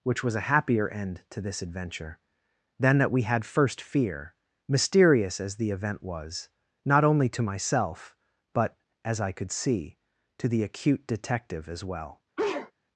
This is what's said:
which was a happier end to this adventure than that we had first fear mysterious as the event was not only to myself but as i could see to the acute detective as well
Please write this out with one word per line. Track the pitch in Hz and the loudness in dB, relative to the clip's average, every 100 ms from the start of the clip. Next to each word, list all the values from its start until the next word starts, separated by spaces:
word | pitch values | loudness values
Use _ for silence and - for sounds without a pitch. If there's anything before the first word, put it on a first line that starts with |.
which | 127 120 | -2 -2
was | 123 | -2
a | 107 | -2
happier | 117 147 139 113 104 | 2 2 4 2 0
end | 104 98 87 _ | -4 -6 -8 _
to | - | -8
this | 98 95 | -8 -8
adventure | 90 90 90 - 78 78 _ _ _ _ _ _ | -8 -8 -10 -10 -12 -14 _ _ _ _ _ _
than | 131 139 | 4 4
that | 131 | 4
we | 127 | 2
had | 104 120 | 2 -2
first | - - 139 - | 0 2 2 0
fear | - 143 110 73 73 _ _ _ - | -4 0 0 -4 -12 _ _ _ -2
mysterious | 135 - 190 180 131 95 - | 0 4 6 8 6 2 -4
as | 98 101 | -8 -4
the | 110 | -4
event | 95 104 101 | -2 -4 -6
was | 92 82 80 85 - _ _ _ | -8 -8 -10 -12 -16 _ _ _
not | 139 143 | 4 6
only | 151 151 127 | 6 4 2
to | - | 0
myself | 110 98 - 139 92 - - _ _ _ _ | -2 -2 0 0 0 -6 -18 _ _ _ _
but | 120 113 _ _ _ | 0 0 _ _ _
as | - 110 | -6 -2
i | 98 | -4
could | - 92 | -4 -8
see | - 143 110 73 _ _ _ _ - | -4 -2 -2 -4 _ _ _ _ -4
to | 127 | 0
the | 113 | 0
acute | 104 - 151 139 | -2 -2 0 0
detective | - 113 - 120 _ 82 80 | -2 -6 -4 -6 _ -10 -10
as | 85 | -10
well | 92 87 76 - _ - 415 302 214 _ _ | -8 -8 -10 -16 _ -6 -4 -4 -10 _ _